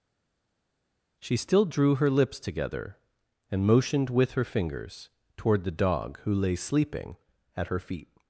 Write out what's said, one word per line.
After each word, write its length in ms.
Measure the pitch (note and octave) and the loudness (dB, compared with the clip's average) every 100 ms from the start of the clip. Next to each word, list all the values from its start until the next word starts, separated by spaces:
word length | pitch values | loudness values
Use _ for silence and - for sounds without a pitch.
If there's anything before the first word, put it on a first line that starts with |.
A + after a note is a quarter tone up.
| _ _ _ _ _ _ _ _ _ _ _ _ | _ _ _ _ _ _ _ _ _ _ _ _
She 160 | - B2 | -4 -4
still 280 | - F#3+ | 2 2
drew 320 | G3+ D3 C#3+ C3+ | 2 2 2 4
her 140 | C#3+ | 2
lips 300 | C3+ C3 - | 2 2 -2
together, 580 | - D#2 C2+ C2 G1+ - _ _ _ _ _ | -8 -6 -6 -6 -10 -16 _ _ _ _ _
and 160 | G2 G2+ | 0 4
motioned 440 | B2 - C#3+ C3 | 4 4 -2 0
with 220 | B2 B2+ | 0 0
her 120 | - | 0
fingers 680 | A#2+ A#2 E2 C2+ A1+ - - _ _ - | -2 -2 -4 -6 -12 -18 -20 _ _ -4
toward 280 | A#2 G#2 | 0 2
the 60 | F2+ | 0
dog 480 | E2 F#2+ D#2+ A1 C#2 | 0 0 0 -4 -8
who 120 | - | -2
lay 220 | G2 F#2+ F2+ | 0 0 -2
sleeping 600 | - D3 D3 - - - _ _ _ - | 0 0 0 -6 -10 -16 _ _ _ -8
at 120 | F2 | -4
her 140 | F2+ | -4
feet. 300 | - F2 - _ | -6 -12 -12 _